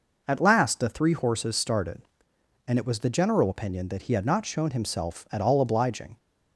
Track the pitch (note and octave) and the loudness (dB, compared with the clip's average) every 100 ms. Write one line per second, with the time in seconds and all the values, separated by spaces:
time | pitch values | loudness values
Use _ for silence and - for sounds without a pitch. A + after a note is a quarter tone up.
0 | _ _ - C#3 F3+ A3 - - A#2 - | _ _ -6 2 4 4 2 0 -4 2
1 | D#3+ E3 A#2+ A2+ A2+ A2 - A2 E2 - | 0 2 0 0 -2 -4 -2 -2 -2 -8
2 | _ _ _ _ _ _ - B2 A#2 A2+ | _ _ _ _ _ _ -2 -2 0 -2
3 | B2+ A#2+ F#3+ G#3+ G2+ - G#2 F#2 F#2 F#2+ | 0 0 2 4 2 0 -6 -4 -4 -6
4 | - A2+ G#2 G3 G#3+ - D#3 B2 G#2 - | -2 0 2 -2 -2 -4 -2 -2 -4 -4
5 | E2+ - - A2 G#2 C#3 A#2+ A2 B2+ A2 | -6 -8 -10 -2 2 2 2 2 0 -2
6 | - - _ _ _ | -14 -18 _ _ _